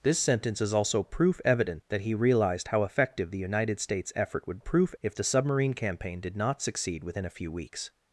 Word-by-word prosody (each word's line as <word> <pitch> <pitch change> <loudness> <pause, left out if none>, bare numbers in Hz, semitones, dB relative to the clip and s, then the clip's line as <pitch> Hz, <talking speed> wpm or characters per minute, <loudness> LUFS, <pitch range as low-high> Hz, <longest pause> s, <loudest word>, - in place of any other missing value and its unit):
This 150 +4 +4
sentence 120 -7 +2
is 105 -1 0
also 105 -1 +3
proof 175 - +2
evident 105 -11 +3
that 105 -1 -1
he 110 +2 -2
realized 110 -6 +3
how 110 -2 +3
effective 130 -2 0
the 95 0 -6
United 105 +2 0
States 95 -5 -3
effort - - -2
would 90 - -7
proof, 175 - +2
if 105 - -3
the - - -4
submarine 135 0 +3
campaign 90 -5 -5
did 90 +2 -7
not 135 +6 -1
succeed 90 -8 -3
within 90 +2 -6
a - - -10
few 85 -3 -8
weeks. 85 -2 -8
105 Hz, 205 wpm, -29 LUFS, 95-130 Hz, -, This